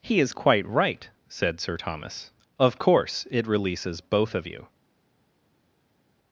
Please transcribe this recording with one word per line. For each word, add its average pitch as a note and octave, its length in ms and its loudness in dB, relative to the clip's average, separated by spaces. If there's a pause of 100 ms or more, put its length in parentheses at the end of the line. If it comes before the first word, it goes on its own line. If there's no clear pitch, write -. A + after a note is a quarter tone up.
"He - 180 0
is C3 140 2
quite G#2 340 4
right," B2+ 420 -2 (180)
said E2+ 320 -2
Sir E2+ 180 -4
Thomas. - 560 -10 (260)
"Of B2+ 200 4
course - 520 2
it A#2 160 0
releases F#2+ 540 -2
both G#2+ 340 0
of F2 140 -4
you." - 220 -14 (1600)